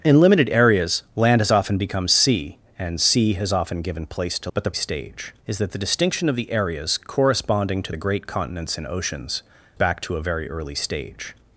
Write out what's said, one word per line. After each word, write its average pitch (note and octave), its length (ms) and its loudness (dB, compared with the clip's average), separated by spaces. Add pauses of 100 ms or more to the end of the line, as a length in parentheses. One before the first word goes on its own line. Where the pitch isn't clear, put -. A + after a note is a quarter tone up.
In D3 160 8
limited F3 300 6
areas G#2 540 4 (120)
land A#2 260 4
has G#2 100 2
often G2+ 260 4
become F#2+ 300 -2
sea, F#2+ 500 0 (220)
and E2+ 200 -6
sea A2 340 2
has F#2+ 200 -2
often F2 300 -2
given E2 240 -6
place - 320 -4
to - 140 -8
but - 120 -4
the F#2+ 80 0
stage - 600 -8 (140)
is G2+ 100 -4
that G2 140 -2
the G2+ 60 -8
distinction E3 500 -2
of C3 80 0
the A#2 160 -4
areas E2+ 460 -2
corresponding G#2 840 0
to - 120 -8
the E2 60 -6
great G2 280 -2
continents E2 540 -6
and D#2 80 -8
oceans D2 560 -6 (320)
back F2 260 0
to F2 160 -6
a D#2+ 40 -4
very D#2+ 300 -4
early D2+ 240 -8
stage. - 600 -8 (220)